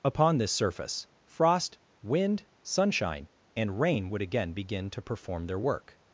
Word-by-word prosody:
Upon 155 +3 +5
this 110 -6 +2
surface, - - -1 0.2
frost, 170 +2 +3 0.2
wind, 195 - +1 0.2
sunshine, 90 - +1 0.2
and 110 -3 -1
rain 150 - +2
would 105 +1 -3
again 90 -3 -1
begin 100 0 -5
to 90 - -8
perform 85 -2 -6
their 95 +1 -3
work. - - -2
105 Hz, 145 wpm, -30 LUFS, -, 0.2 s, Upon